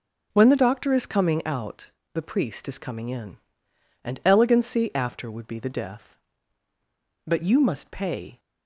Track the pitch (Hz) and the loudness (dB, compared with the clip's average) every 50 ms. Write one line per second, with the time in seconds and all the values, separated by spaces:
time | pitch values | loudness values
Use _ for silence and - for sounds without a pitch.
0 | _ _ _ _ _ _ _ 208 214 247 285 262 262 240 269 - - 277 269 254 | _ _ _ _ _ _ _ 6 8 8 8 6 4 2 2 0 -2 0 0 0
1 | - - - 202 185 170 156 160 - - 147 123 110 104 - - - _ _ _ | 0 0 0 0 2 2 0 0 -2 -4 -4 -4 -6 -8 -12 -14 -20 _ _ _
2 | _ _ _ 165 151 - - 208 147 113 - - - - 131 - - 139 117 113 | _ _ _ -8 -8 -4 -4 -4 -4 -4 -6 -8 -8 -8 -8 -8 -8 -8 -8 -6
3 | 113 120 127 123 113 101 85 _ _ _ _ _ _ _ _ _ _ _ _ _ | -6 -6 -6 -6 -8 -10 -14 _ _ _ _ _ _ _ _ _ _ _ _ _
4 | _ 120 131 - _ 190 196 214 240 226 240 240 233 - - 233 233 - - 135 | _ -8 -8 0 _ 4 6 6 6 4 4 2 2 0 -2 -2 -2 0 -2 -2
5 | 127 123 - - - 117 107 113 113 - 117 113 110 131 131 123 104 92 101 110 | -4 -4 -6 -8 -12 -10 -10 -10 -10 -10 -10 -8 -6 -6 -6 -4 -6 -6 -10 -14
6 | _ _ _ _ _ _ _ _ _ _ _ _ _ _ _ _ _ _ _ _ | _ _ _ _ _ _ _ _ _ _ _ _ _ _ _ _ _ _ _ _
7 | _ _ _ _ _ 156 165 - 160 180 226 294 285 214 143 - - _ - - | _ _ _ _ _ -2 -2 -2 2 2 2 2 2 2 0 -4 -8 _ -10 -8
8 | 196 185 139 98 87 - 123 _ _ _ _ _ _ | -6 -6 -6 -6 -8 -14 -18 _ _ _ _ _ _